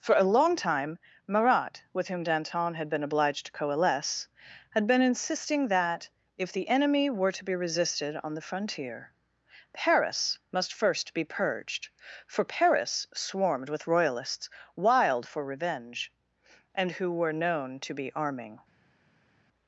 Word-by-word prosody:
For - - +5
a - - +7
long 275 - +6
time 160 - -1 0.3
Marat, 220 +5 +3
with 185 -1 -2
whom 180 -3 -4
Danton 170 +1 0
had 160 -2 -6
been 155 -2 -1
obliged 145 0 +1
to - - -11
coalesce, 150 +4 0 0.4
had 220 -1 +1
been 255 0 +6
insisting 285 +2 +1
that, 175 -5 +1 0.3
if 185 -1 -3
the 190 -1 -4
enemy 285 +2 +4
were 190 -5 +1
to 190 - -9
be 190 - -2
resisted 170 -4 -1
on 155 -1 -6
the 160 - -7
frontier, 190 +6 -7 0.6
Paris 330 0 +3
must 185 0 -1
first - - 0
be - - -1
purged, - - -3 0.4
for - - -1
Paris 345 +1 +2
swarmed 175 -9 -1
with 150 -1 -5
Royalists 165 -7 +1 0.3
wild 215 - +4
for 150 -2 -6
revenge, 135 -4 -5 0.6
and 185 -2 0
who 180 0 -2
were 170 -2 0
known 155 -5 -2
to 155 - -6
be 140 -2 -6
arming. 130 -8 -5
175 Hz, 145 wpm, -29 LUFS, 150-205 Hz, 0.6 s, a